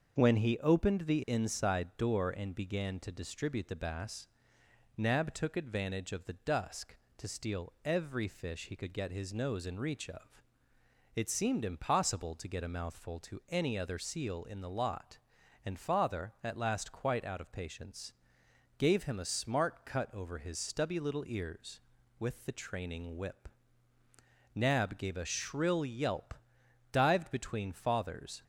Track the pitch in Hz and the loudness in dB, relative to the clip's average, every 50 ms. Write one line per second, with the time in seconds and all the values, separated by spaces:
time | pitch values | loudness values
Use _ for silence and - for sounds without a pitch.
0 | _ _ _ 143 127 120 117 107 110 117 117 - - 151 165 165 - 202 196 190 | _ _ _ 8 8 8 8 8 6 4 2 4 6 6 6 8 8 4 4 4
1 | 165 156 156 156 - - 120 113 110 107 - - - 101 95 90 87 87 - - | 2 2 2 2 2 2 2 2 2 2 2 2 4 4 4 4 2 -2 -2 0
2 | 117 120 113 101 90 90 - 98 101 98 87 - 98 90 101 98 98 95 95 92 | 2 4 4 4 2 2 0 -2 -4 -4 -2 -4 -4 -2 -2 -2 0 -2 -4 -4
3 | - 104 87 92 87 - - - 143 151 143 113 90 - 92 78 82 82 80 82 | -6 -8 -8 -8 -8 -8 -6 -4 -4 -2 0 -2 -2 -4 -4 -4 -2 -2 -2 -2
4 | 95 110 - - - _ _ _ _ _ _ _ - _ - - - _ _ - | -4 -6 -8 -12 -12 _ _ _ _ _ _ _ -20 _ -20 -20 -20 _ _ 0
5 | 110 113 123 147 160 151 - - 160 156 - 175 160 123 107 101 98 95 95 95 | 2 4 4 4 2 0 -2 -2 -4 -2 -2 -4 -4 0 -2 0 0 0 -2 -4
6 | 90 - 98 87 - - 87 - _ - 151 123 92 - - - - - - _ | -4 -4 -6 -6 -6 -8 -10 -6 _ 2 2 2 0 -2 -10 -12 -12 -12 -18 _
7 | _ _ _ - - 101 - - - 110 104 90 85 - _ _ - 147 165 180 | _ _ _ -12 -10 -8 -8 -4 -2 -2 -2 -2 -4 -6 _ _ -2 0 0 0
8 | 160 147 131 123 110 98 - - - 87 85 - - - 101 - 104 90 87 104 | 0 -2 -2 -2 -2 -2 -4 -6 -6 -6 -6 -6 -8 -10 -8 -6 -6 -4 -2 -4
9 | 98 90 90 101 98 92 101 110 127 139 113 92 85 92 87 98 127 160 147 - | -4 -2 -2 -4 -4 -4 -2 -2 0 0 0 -2 -2 -4 -4 -2 -2 -4 -4 -4
10 | - - - - - - - - _ _ _ _ _ _ _ _ _ _ _ _ | -6 -10 -10 -12 -14 -18 -20 -20 _ _ _ _ _ _ _ _ _ _ _ _
11 | _ _ - 113 107 - - - 190 240 269 190 117 95 87 - - - 143 175 | _ _ -2 -2 -2 0 0 0 2 2 2 2 0 -2 -4 -4 2 4 4 4
12 | 160 - - 87 - 82 82 - - 92 95 90 85 85 87 87 85 85 - - | 4 2 0 0 -2 -4 -6 -6 -8 -4 -4 -2 -2 -2 -2 -2 -4 -4 -6 -8
13 | - 90 85 82 - - - - _ - 170 180 175 135 113 98 90 85 90 85 | -8 -8 -8 -8 -8 -10 -12 -12 _ -4 -2 0 0 0 0 0 -2 -2 -4 -4
14 | - - - 165 143 107 90 85 - - 101 98 92 90 92 110 123 117 - - | -4 -6 -4 -4 -4 -2 -4 -4 -6 -8 -8 -8 -6 -4 -2 0 0 0 0 -4
15 | - _ - - _ _ _ - - - - - - 98 95 - - - 170 202 | -10 _ -20 -20 _ _ _ -20 -20 -20 -20 -8 -6 -6 -6 -4 0 2 2 4
16 | 190 - 98 82 87 107 - _ - 117 107 113 117 113 107 101 - - - - | 4 2 0 -4 -4 -6 -10 _ -6 -6 -4 0 0 0 2 0 -2 -8 -12 -2
17 | - 135 123 117 - 104 95 87 87 - - 104 90 78 - - - 98 - - | 0 0 0 2 0 -4 -6 -6 -8 -8 -6 -8 -6 -6 -8 -12 -12 -14 -12 -12
18 | - - - _ _ _ _ _ _ _ _ _ _ _ _ _ 135 156 190 196 | -14 -14 -16 _ _ _ _ _ _ _ _ _ _ _ _ _ 4 4 4 4
19 | - - 120 95 87 - - - - 113 117 139 165 165 - - _ - - 131 | 2 -2 -4 -4 -2 -2 -4 -4 -2 0 2 2 2 2 0 -8 _ -2 -2 -2
20 | 120 - - 101 90 85 87 80 71 90 78 - - - - - 151 156 180 170 | -2 0 -4 -8 -6 -6 -6 -6 -6 -6 -6 -4 -6 -4 0 0 0 0 0 0
21 | 147 147 139 147 - - 117 101 87 80 - - - - - - - - - _ | 0 0 -2 -2 -4 -2 -2 -2 -2 -2 -6 -10 -12 -16 -16 -16 -20 -20 -20 _
22 | _ _ _ - 110 120 - - - - - - - - - 92 90 87 82 82 | _ _ _ -4 -4 -4 -4 -4 -8 -8 -8 -8 -10 -6 -4 -4 -2 -2 -4 -4
23 | 87 85 82 85 95 92 - _ _ - _ _ _ _ _ _ _ _ _ _ | -6 -6 -4 -4 -4 -4 -6 _ _ -18 _ _ _ _ _ _ _ _ _ _
24 | _ _ - - _ _ - _ _ _ _ 107 117 131 143 127 107 92 - - | _ _ -20 -20 _ _ -20 _ _ _ _ 2 4 4 4 4 2 2 0 -4
25 | 101 95 87 90 85 - - - - - - 143 160 175 180 165 151 131 117 117 | -4 -2 -2 -2 -4 -2 -2 -4 -4 -4 -2 0 2 2 4 2 0 -2 -2 0
26 | 147 123 92 - - - - - - _ _ _ _ - _ _ _ _ - 131 | 0 2 0 0 -4 -10 -18 -18 -18 _ _ _ _ -20 _ _ _ _ 4 6
27 | 131 151 175 185 160 - - 127 - - - 110 101 95 92 - - 120 117 117 | 8 8 8 6 4 -2 -4 -4 -4 -2 -2 -2 -2 -2 -4 -2 0 2 2 2
28 | 101 - 85 - - - - - - | 2 -2 -6 -8 -10 -10 -12 -12 -12